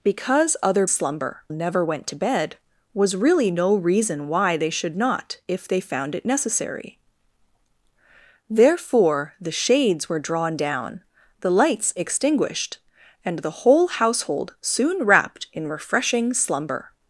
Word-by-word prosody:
Because 270 - +2
other 195 0 +2
slumber 150 -6 -2
never 175 +3 -2
went 160 -2 -5
to - - -5
bed - - -2 0.4
was 200 -1 +1
really 260 - +3
no 180 +4 +2
reason 175 -5 0
why 175 +2 +1
they 155 0 -1
should 165 +1 -4
not 245 +4 -2
if 180 0 -6
they 185 - 0
found 140 -6 -6
it - - -8
necessary. 250 -2 -2 1.5
Therefore 225 - +3
the 165 - -7
shades 215 - +2
were 165 -3 -3
drawn 165 +2 -3
down, 155 +7 -4 0.4
the 185 - -1
lights 220 - +3
extinguished, 270 - -1 0.5
and 170 -3 -4
the 155 - -5
whole 275 - +5
household 230 -7 -1
soon 320 +11 0
wrapped - - +4
in 155 - -8
refreshing 235 - -1
slumber. 150 - -2
190 Hz, 135 wpm, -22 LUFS, 160-240 Hz, 1.5 s, whole